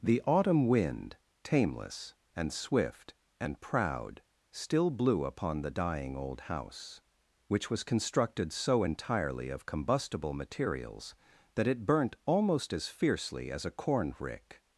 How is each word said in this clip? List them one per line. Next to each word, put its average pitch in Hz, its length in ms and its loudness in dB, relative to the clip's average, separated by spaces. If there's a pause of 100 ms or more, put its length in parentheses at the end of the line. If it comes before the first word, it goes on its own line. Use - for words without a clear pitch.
The 117 220 6
autumn 165 420 6
wind, 69 500 2 (260)
tameless, 65 720 0 (200)
and 80 160 -2
swift, - 640 -2 (260)
and 73 220 -6
proud, 65 640 -2 (260)
still 165 400 0
blew 117 360 2
upon 78 360 -2
the 71 80 -4
dying 71 480 -2
old 67 260 -6
house, - 600 -10 (480)
which 101 200 0
was 113 140 -2
constructed 113 680 0
so 120 320 2
entirely 76 640 -2
of 67 180 -8
combustible 78 680 -2
materials 69 840 -6 (400)
that 110 120 2
it 120 180 0
burnt 156 300 2 (120)
almost 180 460 2
as 82 140 -4
fiercely 69 640 -2
as 71 140 -6
a 90 60 -2
corn 90 500 -2
rick. - 420 -10 (160)